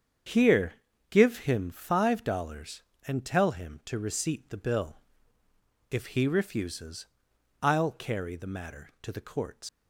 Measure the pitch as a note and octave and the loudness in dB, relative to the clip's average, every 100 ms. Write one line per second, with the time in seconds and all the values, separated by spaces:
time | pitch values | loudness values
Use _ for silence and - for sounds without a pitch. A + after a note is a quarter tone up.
0 | _ _ - A3+ B3 B2+ F2 - _ _ | _ _ -2 4 6 6 4 -8 _ _
1 | _ G3 A#3+ A#3 - A#2 F2+ - - F3+ | _ 8 8 6 0 0 -2 -8 0 2
2 | A3 A#3 - F#2 D#2+ D2+ D2+ - _ _ | 2 0 -2 -4 -4 -10 -14 -16 _ _
3 | - C3+ - E3+ G3 F#2 E2 D2+ - A2+ | -4 -4 0 2 2 0 -12 -12 -8 -6
4 | G#2 - - D3 _ G#2+ B2 A#2 D#2+ - | -4 -4 -4 -4 _ -6 0 0 -2 -10
5 | _ _ _ _ _ _ _ _ _ B2 | _ _ _ _ _ _ _ _ _ -6
6 | - B2+ C3+ F3 G3 A2+ F2 - D#2+ E2 | -2 0 2 0 -2 -4 -6 -8 -12 -14
7 | - _ _ _ _ _ C#3+ D#3 D#3+ - | -18 _ _ _ _ _ 0 2 0 -4
8 | - G#2 F2 F2 F#2+ F#2+ E2+ D2 D2 _ | -6 -4 -4 -8 -8 -8 -8 -14 -20 _
9 | - G#2 - - F#2 - - _ | -10 -10 -8 -6 -6 -10 -18 _